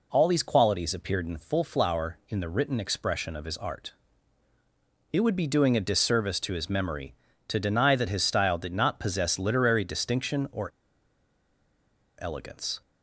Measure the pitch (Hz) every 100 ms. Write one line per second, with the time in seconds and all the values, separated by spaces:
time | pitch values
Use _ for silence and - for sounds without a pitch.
0 | _ 135 170 170 - 139 113 92 82 92
1 | - 95 85 82 - 156 160 143 95 85
2 | 82 - _ 104 85 90 147 123 98 -
3 | 98 85 - 78 78 - 90 69 - _
4 | _ _ _ _ _ _ _ _ _ _
5 | _ 170 226 185 151 147 135 120 92 95
6 | - 117 101 90 - 87 82 98 92 73
7 | 67 - _ _ - 110 101 110 139 135
8 | 104 98 - 107 98 85 90 92 127 -
9 | 104 92 87 - 95 123 123 113 90 80
10 | - 123 - 143 139 110 95 _ _ _
11 | _ _ _ _ _ _ _ _ _ _
12 | _ _ 87 73 67 69 - - _ _